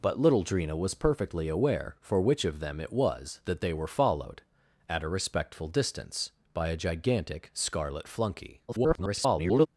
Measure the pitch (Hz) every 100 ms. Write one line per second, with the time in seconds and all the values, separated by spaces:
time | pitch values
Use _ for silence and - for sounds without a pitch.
0 | 98 101 156 120 85 95 78 80 92 -
1 | 156 147 98 85 80 80 139 92 - -
2 | - 98 98 147 87 76 76 73 80 120
3 | 120 62 67 - - 87 90 80 78 -
4 | 135 76 - - _ _ _ _ - 82
5 | 78 95 - - 73 - 80 139 - -
6 | - - - _ _ 85 82 82 90 82
7 | 123 117 78 76 - - - 82 73 73
8 | - - 110 - - - - 110 156 -
9 | 101 101 135 85 - 131 156